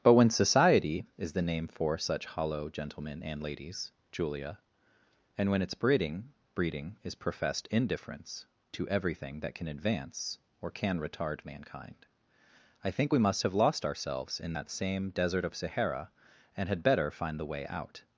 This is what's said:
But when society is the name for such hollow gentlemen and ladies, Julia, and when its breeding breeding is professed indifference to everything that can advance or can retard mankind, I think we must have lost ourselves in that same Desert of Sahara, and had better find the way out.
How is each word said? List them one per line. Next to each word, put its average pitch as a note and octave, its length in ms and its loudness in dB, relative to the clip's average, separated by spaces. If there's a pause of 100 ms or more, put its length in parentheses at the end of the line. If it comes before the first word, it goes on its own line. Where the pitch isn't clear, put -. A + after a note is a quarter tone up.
But B2 100 12
when A#2+ 160 10
society A#2+ 760 4 (120)
is F2 160 -6
the F#2 80 0
name E2 260 0
for D#2 300 -2
such - 280 -2
hollow D#2 440 -4
gentlemen D2+ 520 -8
and D2+ 220 -6
ladies, D2 480 -8 (200)
Julia, D2 480 -4 (800)
and G2 140 2
when G2 100 4
its F2+ 120 -4
breeding A2+ 560 0 (260)
breeding E2 480 -2
is F2 120 -8
professed - 560 -4
indifference F#2+ 760 -2 (280)
to - 160 -4
everything D#2+ 500 -2
that E2 160 -8
can E2 120 -6
advance D2+ 720 -4 (220)
or F2 80 -6
can F#2 300 -2
retard D2+ 460 -6
mankind, D2 600 -16 (800)
I G2 80 0
think D3 220 2
we C#3+ 80 4
must G2+ 240 4
have F#2+ 100 0
lost A#2 320 2
ourselves C2+ 540 -6
in E2+ 140 -6
that D2+ 180 -6
same F#2+ 400 -4
Desert F2+ 340 0
of E2+ 120 -6
Sahara, E2+ 540 -4 (460)
and F#2+ 120 -2
had F#2 160 -2
better F#2 260 4
find D#2 300 -6
the D#2 60 -4
way C#2+ 220 -6
out. - 360 -10 (140)